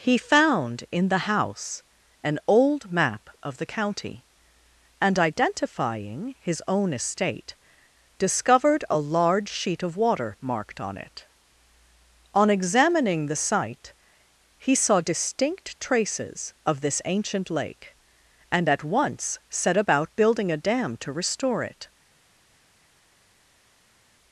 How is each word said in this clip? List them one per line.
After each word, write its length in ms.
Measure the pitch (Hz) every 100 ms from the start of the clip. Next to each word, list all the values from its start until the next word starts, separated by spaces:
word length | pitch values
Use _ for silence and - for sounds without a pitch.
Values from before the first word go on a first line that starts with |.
He 160 | - 247
found 680 | - - 311 214 120 117 -
in 180 | 175 185
the 200 | 185 185
house 540 | 208 104 104 - - _ _ _ _
an 160 | 147 151 -
old 440 | 214 277 294 196
map 380 | 175 143 107 - _
of 140 | 143 135
the 100 | 165
county, 580 | - 208 202 - - _ _ _ _ _ _ _ _
and 200 | 196 185
identifying 1120 | 165 151 302 - 285 - 127 110 101 113 247 269
his 220 | - 160 -
own 240 | 190 196
estate, 640 | 123 - - 180 104 - - _ _ _ _ _ _
discovered 680 | 190 - - 254 294 302 -
a 80 | 151
large 500 | 147 165 170 196 208
sheet 360 | - 196 170
of 120 | 180
water 420 | 170 226 175 113 -
marked 380 | 131 117 104 -
on 180 | 98 98
it. 300 | - - - _ _ _ _ _ _ _ _ _ _
On 160 | 196 214
examining 760 | 202 180 226 311 339 226 165 147
the 80 |
site 580 | 151 - 202 113 120 - _ _ _ _ _ _ _
he 200 | - 262
saw 240 | - 196
distinct 800 | 170 160 - - 277 381 - -
traces 720 | - 247 208 - 110 - - _
of 160 | - 143
this 220 | 143 -
ancient 460 | - 190 208 196 185
lake, 460 | 156 107 - - _ _ _ _ _ _
and 160 | 170 160
at 160 | 139
once 560 | 151 214 262 117 - - _
set 280 | - 196 180
about 380 | 208 143 160
building 340 | - 214 233 196
a 80 | 156
dam 400 | 190 254 180 113
to 120 | -
restore 540 | 139 185 - 262 202
it. 240 | 113 - - _ _ _ _ _ _ _ _ _ _ _ _ _ _ _ _ _ _ _ _ _ _ _ _